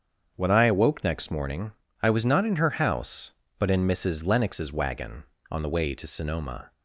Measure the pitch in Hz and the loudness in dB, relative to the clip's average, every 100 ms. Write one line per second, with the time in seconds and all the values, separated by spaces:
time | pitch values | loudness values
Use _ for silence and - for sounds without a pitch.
0 | _ _ _ - 92 104 117 95 120 156 | _ _ _ -4 2 4 6 4 2 2
1 | 87 80 - 78 69 73 110 - _ _ | -2 -2 -2 -2 -4 -6 -8 -12 _ _
2 | 113 110 117 151 220 170 160 - 143 65 | 2 2 2 2 2 0 0 0 0 0
3 | - - - _ _ _ 95 95 92 90 | -4 -6 -8 _ _ _ 2 4 4 2
4 | 95 78 80 117 113 - 73 76 71 64 | 0 -2 0 2 2 -2 -4 -2 -4 -4
5 | 57 57 - _ _ 80 76 82 78 67 | -10 -12 -18 _ _ -4 -2 0 0 -2
6 | - - 76 80 69 60 - _ | -4 -2 -2 -4 -6 -8 -14 _